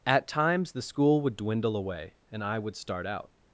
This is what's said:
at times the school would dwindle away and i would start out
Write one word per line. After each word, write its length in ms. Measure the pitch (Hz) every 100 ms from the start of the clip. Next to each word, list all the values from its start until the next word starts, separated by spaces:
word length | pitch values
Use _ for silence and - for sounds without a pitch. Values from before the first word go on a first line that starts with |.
at 220 | - 135 -
times 440 | 151 160 180 175
the 100 | 127
school 400 | - - 143 151
would 140 | 143
dwindle 400 | 107 107 113 113
away 400 | 107 95 85 80 _ _
and 100 | 107
i 160 | 104 110
would 180 | 107 98
start 300 | - 90 90
out 240 | 101 - _ _